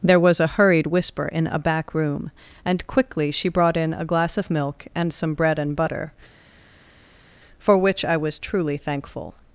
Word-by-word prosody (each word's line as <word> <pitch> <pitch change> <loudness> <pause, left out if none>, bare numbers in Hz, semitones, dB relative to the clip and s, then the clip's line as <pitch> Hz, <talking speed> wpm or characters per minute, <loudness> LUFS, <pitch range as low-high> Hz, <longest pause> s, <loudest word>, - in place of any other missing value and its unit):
There 185 -1 +7
was 175 -1 +5
a 160 - +4
hurried 170 -2 +4
whisper 175 +2 0
in 165 0 -1
a 160 - -3
back 160 0 -2
room, 155 0 -3 0.3
and 180 0 -1
quickly 205 - 0
she 150 +6 -1
brought 170 -1 +2
in 160 -1 -1
a - - -6
glass 165 0 0
of 205 - -3
milk 145 -4 -4
and 170 -1 -1
some 155 +1 -2
bread 160 -1 +1
and 145 0 -3
butter, 155 0 -3 1.5
for 205 -2 +5
which 195 0 +2
I 165 -1 +1
was 150 -1 -1
truly 160 -7 -3
thankful. 145 -1 -8
165 Hz, 180 wpm, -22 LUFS, 155-180 Hz, 1.5 s, There